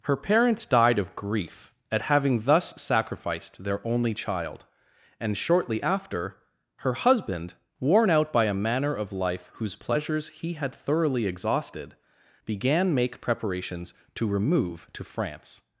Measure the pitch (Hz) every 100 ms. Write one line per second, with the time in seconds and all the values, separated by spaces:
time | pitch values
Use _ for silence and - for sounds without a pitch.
0 | - 139 - 220 240 226 - 123 120 110
1 | 92 - 101 107 82 - - _ _ 110
2 | - 147 139 120 113 160 - - - 120
3 | - 95 87 85 - - 98 101 113 120
4 | 120 107 - 92 80 - - _ _ _
5 | _ _ 113 101 - 180 - 110 151 196
6 | - 90 95 - _ _ _ _ 131 123
7 | 247 254 - 87 87 - _ _ 131 208
8 | 214 156 156 120 110 98 107 123 143 127
9 | 101 95 92 90 - - 107 - - 147
10 | 151 156 147 - 165 160 139 - - 160
11 | 160 127 101 90 110 135 - 80 73 -
12 | _ _ _ _ - 101 127 160 190 139
13 | 123 - - 113 104 92 - 87 85 -
14 | _ - 110 101 110 170 90 85 - -
15 | 98 - 92 73 - - _ _